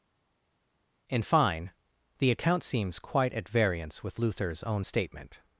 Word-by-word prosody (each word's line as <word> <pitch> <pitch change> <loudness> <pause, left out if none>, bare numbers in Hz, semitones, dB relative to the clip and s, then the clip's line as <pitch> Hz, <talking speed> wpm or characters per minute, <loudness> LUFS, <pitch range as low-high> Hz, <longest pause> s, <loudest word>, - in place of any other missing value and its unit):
In - - 0
fine, 80 +3 +3 0.5
the 130 -2 +5
account 170 +8 +2
seems 95 -8 -1
quite 130 +6 0
at 115 - -5
variance 90 -9 0
with 105 +2 -7
Luther's 95 -8 -2
own 105 -4 -2
statement. - - -2
105 Hz, 130 wpm, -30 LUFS, 90-120 Hz, 0.5 s, the